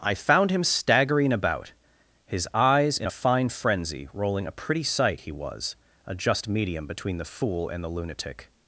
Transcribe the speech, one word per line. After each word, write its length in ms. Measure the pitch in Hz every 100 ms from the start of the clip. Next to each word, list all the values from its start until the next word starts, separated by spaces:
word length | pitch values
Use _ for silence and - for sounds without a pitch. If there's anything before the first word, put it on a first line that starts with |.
I 120 | 104
found 340 | 101 - 160 196
him 140 | 185
staggering 680 | 170 - - 120 135 147 139
about, 420 | 113 95 73 50 - _ _ _ _
his 220 | _ 95 85
eyes 440 | 110 131 139 147 139
in 140 |
a 40 | 85
fine 400 | - 127 127 127
frenzy 600 | - 120 95 82 69 69
rolling 340 | 101 101 98 95
a 60 |
pretty 300 | - - 160
sight 380 | 147 - 120 85
he 120 | -
was, 440 | 71 71 57 - - _ _
a 120 | - 92
just 320 | 117 104 110
medium 380 | 107 98 80 73
between 320 | 95 101 87
the 60 |
fool 440 | 80 - 120 87 85
and 160 | 87
the 40 | 85
lunatic. 640 | 85 85 76 - 65 - _